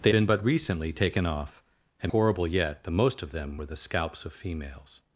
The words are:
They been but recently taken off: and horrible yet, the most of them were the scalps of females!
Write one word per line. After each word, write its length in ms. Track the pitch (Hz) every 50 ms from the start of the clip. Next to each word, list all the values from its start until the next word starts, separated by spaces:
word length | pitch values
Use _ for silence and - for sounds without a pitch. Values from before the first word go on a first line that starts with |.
They 100 | - 107
been 140 | 107 107 107
but 180 | 101 107 98 101
recently 480 | 120 156 160 - - 92 82 80 82
taken 340 | 80 - - - - 98 90
off: 380 | 85 78 73 71 - - - _ _ _ _ _ _ _ _ -
and 80 |
horrible 400 | - - 110 110 110 101 90 87
yet, 380 | 82 87 92 85 76 76 - -
the 60 | -
most 320 | 82 92 120 131 - -
of 80 | - 73
them 280 | 82 80 73 71 71
were 80 | 73 76
the 120 | 71 78
scalps 480 | - - - - 90 82 80 - - -
of 80 | 87
females! 680 | - - - 92 82 78 71 71 67 67 - - - - _ _ _